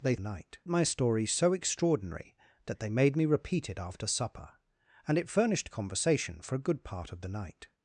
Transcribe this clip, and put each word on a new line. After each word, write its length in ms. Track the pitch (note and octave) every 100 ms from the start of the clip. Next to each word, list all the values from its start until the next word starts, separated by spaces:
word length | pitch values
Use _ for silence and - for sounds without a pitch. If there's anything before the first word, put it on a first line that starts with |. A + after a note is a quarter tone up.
They 140 | C3 A2+
night 400 | G2+ G#2 - - F3
my 160 | F3
story 420 | E3 - B2 A2 A2
so 280 | - F3
extraordinary, 800 | F#3 - - E3+ D3 F#2+ D#2 - _ _ _ -
that 140 | A2
they 100 | G#2+
made 260 | A2+ C#3 D3
me 100 | D#3
repeat 440 | D3 - F3+ -
it 80 | F2+
after 300 | F2+ - A2
supper, 480 | - A#2+ - - _ _ _ _ - -
and 100 | D#3+
it 120 | F3
furnished 400 | G3 A#3 G3 -
conversation 720 | - G2 G2 E3 D3 - E2
for 140 | - C3
a 40 |
good 240 | C#3 D3+
part 280 | - F#2 F2
of 100 | F2
the 60 | F#2
night. 400 | G#2 E2+ - - _